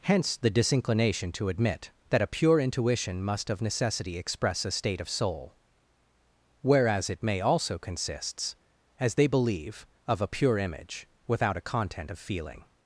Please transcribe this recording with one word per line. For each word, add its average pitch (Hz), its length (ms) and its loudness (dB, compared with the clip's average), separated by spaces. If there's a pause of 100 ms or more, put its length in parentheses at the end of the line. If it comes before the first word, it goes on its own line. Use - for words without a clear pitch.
Hence 190 360 2
the 117 120 2
disinclination 113 840 2
to 101 160 -2
admit 101 420 -2 (180)
that 117 120 4
a 101 60 2
pure 160 320 4
intuition 120 640 0
must 101 260 -2
of 104 120 -2
necessity 101 560 -2
express - 480 -2
a 98 60 -2
state 95 280 -2
of - 100 -6
soul, 80 440 -4 (1080)
whereas 120 480 4
it 95 140 -4
may 104 160 0
also 113 380 0
consists, - 800 -8 (440)
as 127 160 0
they 143 120 4
believe, 117 580 0 (220)
of 110 140 0
a 101 60 2
pure 127 300 2
image, - 500 -4 (200)
without 113 280 2
a 87 60 -6
content 95 500 -4
of 95 80 -10
feeling. 78 460 -8 (200)